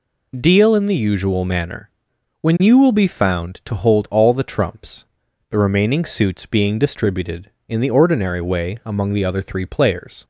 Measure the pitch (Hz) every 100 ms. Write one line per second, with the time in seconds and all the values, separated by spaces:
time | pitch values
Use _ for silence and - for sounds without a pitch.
0 | _ _ _ 127 147 185 220 214 202 175
1 | 104 101 98 92 90 90 85 - - _
2 | _ _ _ _ 160 175 196 254 269 208
3 | 196 - 95 90 85 92 - 104 113 107
4 | 101 107 113 127 - - 85 - - -
5 | _ _ _ _ _ 107 101 101 107 147
6 | 170 - 101 90 - 110 101 110 143 -
7 | 107 92 87 87 98 _ _ 113 127 123
8 | 170 143 92 90 87 90 85 107 113 101
9 | 101 101 92 95 - 95 92 - 127 87
10 | - -